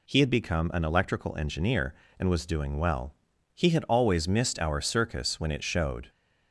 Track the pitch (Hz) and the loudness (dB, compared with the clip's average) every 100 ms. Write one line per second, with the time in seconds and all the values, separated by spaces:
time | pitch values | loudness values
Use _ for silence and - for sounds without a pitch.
0 | _ 135 143 127 - 80 85 87 78 87 | _ 2 4 2 0 0 0 0 2 2
1 | - 110 - 82 76 73 98 120 65 - | 0 -4 -4 -4 -4 -2 0 0 -2 -8
2 | _ - 92 87 80 80 71 71 85 69 | _ -2 0 0 0 -4 -2 0 0 0
3 | 67 - _ _ _ - 175 165 - 117 | -6 -14 _ _ _ 0 2 2 2 2
4 | 120 85 82 104 131 - 80 73 - 117 | 4 2 2 0 0 -2 -2 -2 -2 -2
5 | 113 - - - 78 73 - 87 73 60 | -2 -4 -6 -4 -4 -4 -4 -2 -2 -4
6 | - _ _ _ _ | -12 _ _ _ _